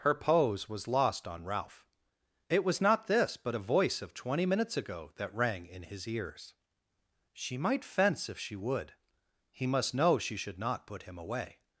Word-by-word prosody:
Her 145 0 +4
pose 150 - +3
was 105 -2 -8
lost 130 +3 +2
on 85 0 -10
Ralph. 100 +2 -6 0.6
It 195 - +4
was 180 -1 +1
not 220 +2 +5
this 220 +3 +3
but 120 - -4
a 120 - -1
voice 95 - +2
of - - -12
twenty 145 +9 -1
minutes 220 +5 +1
ago - - -6
that - - -6
rang 110 -6 0
in 90 +1 -14
his 95 +3 -10
ears. 115 -1 -7 0.8
She 125 - -6
might 265 - 0
fence 200 +1 +2
if - - -10
she 105 - -6
would. 120 +7 -4 0.6
He 130 - -4
must 130 -2 +1
know 160 +7 +5
she 110 - -4
should 100 -2 -6
not 120 +5 -3
put 100 -3 -11
him 90 -1 -13
away. 85 - -6
125 Hz, 190 wpm, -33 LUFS, -, 0.8 s, not